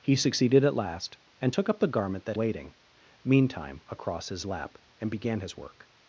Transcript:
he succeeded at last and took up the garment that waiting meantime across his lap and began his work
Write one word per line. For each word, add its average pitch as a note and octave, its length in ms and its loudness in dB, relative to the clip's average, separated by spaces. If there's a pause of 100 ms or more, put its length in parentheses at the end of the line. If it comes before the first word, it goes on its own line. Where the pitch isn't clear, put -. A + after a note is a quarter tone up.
he C#3 140 4
succeeded C3 480 4
at C#3+ 120 2
last F2 420 -6 (220)
and B2+ 140 0
took G3 180 0
up G#3 100 -2
the F#3+ 80 2
garment G2 380 -2
that G#2+ 120 -4
waiting G#2 400 -2 (480)
meantime B2+ 680 2
across F2 400 -6
his F2+ 160 -8
lap F2+ 340 -8 (200)
and A2 100 -4
began A2 320 -4
his F#2 160 -10
work - 320 -18 (200)